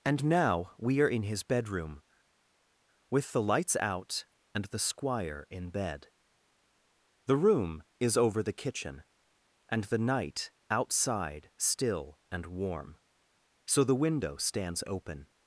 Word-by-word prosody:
And 140 +1 +2
now 150 - +3
we 130 +5 +1
are 145 - +8
in 120 -3 0
his 105 -1 -3
bedroom, 95 - -2 1.1
with 135 +2 +1
the - - +2
lights 130 - +3
out 95 -3 -2 0.3
and 105 -1 -2
the 105 +1 -7
Squire 105 - -1
in 90 -1 -10
bed. 90 -8 -5 1.2
The 135 +1 +5
room 110 - +3 0.2
is 120 -3 +3
over 110 -2 +4
the - - -3
kitchen, 70 - -7 0.7
and 110 -2 -1
the 115 +3 0
night 125 0 -1 0.2
outside 75 +1 +1
still - - +1
and 85 -2 -6
warm, 90 -3 -6 0.7
so 140 - +6
the 135 0 +4
window 145 - 0
stands 85 +3 -1
open. 85 -7 -8
105 Hz, 130 wpm, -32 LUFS, 90-130 Hz, 1.2 s, are